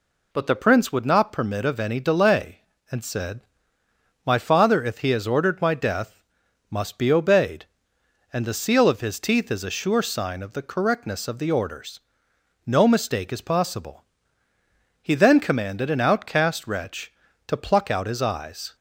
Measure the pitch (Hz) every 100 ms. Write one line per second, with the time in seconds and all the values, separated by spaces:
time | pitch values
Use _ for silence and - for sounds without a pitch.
0 | _ _ _ 143 135 131 214 254 - 131
1 | 117 185 220 - 110 101 131 120 107 120
2 | 131 160 208 170 - - _ _ _ 123
3 | - 107 87 110 _ _ _ _ _ _
4 | _ _ - 123 - 160 220 196 120 -
5 | 135 120 101 131 185 - 165 156 117 92
6 | 110 _ _ _ _ _ _ 104 104 -
7 | 127 160 160 196 107 80 - _ _ _
8 | _ _ _ 120 113 110 - 254 220 117
9 | 117 - - 233 - 104 92 - 190 226
10 | - - 95 90 98 139 139 - 202 233
11 | - - - 120 156 147 95 73 - -
12 | _ _ _ _ _ _ - 131 226 233
13 | - 107 92 - - 170 180 104 82 73
14 | _ _ _ _ _ _ _ _ _ _
15 | - 143 208 294 - 131 101 98 135 143
16 | 123 214 - 156 160 - - 98 85 -
17 | - _ _ _ - 147 - 202 196 98
18 | 98 120 123 80 78 - - _